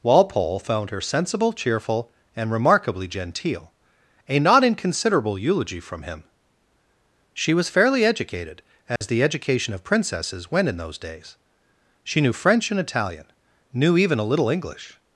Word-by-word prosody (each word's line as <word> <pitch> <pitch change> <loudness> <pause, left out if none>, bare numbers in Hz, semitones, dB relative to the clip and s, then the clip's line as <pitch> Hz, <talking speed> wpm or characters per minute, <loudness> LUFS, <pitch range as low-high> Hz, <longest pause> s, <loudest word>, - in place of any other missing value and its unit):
Walpole - - +3
found 105 -3 -3
her 95 - -8
sensible, 220 +10 -1
cheerful, 115 - -3 0.2
and 110 -1 -4
remarkably 115 - +2
genteel, 90 -1 -7 0.5
a 140 +2 +2
not 255 - +7
inconsiderable 185 - +1
eulogy 110 - -2
from 85 - -13
him. - - -12 1.1
She 160 - 0
was 175 +1 +1
fairly 240 +6 +4
educated, 90 - -2 0.3
as 120 -4 -4
the 120 +4 +1
education 135 -6 -1
of 95 -1 -11
princesses 135 - -2
went - - +2
in - - -3
those 80 -2 -10
days. 80 -1 -15 0.7
She - - -1
knew 130 -6 +3
French 215 - +2
and 205 - -1
Italian, 95 - -5 0.4
knew 155 +7 +3
even 190 - +3
a 105 - -2
little 145 +8 +1
English. 160 +5 -6
130 Hz, 145 wpm, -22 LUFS, -, 1.1 s, not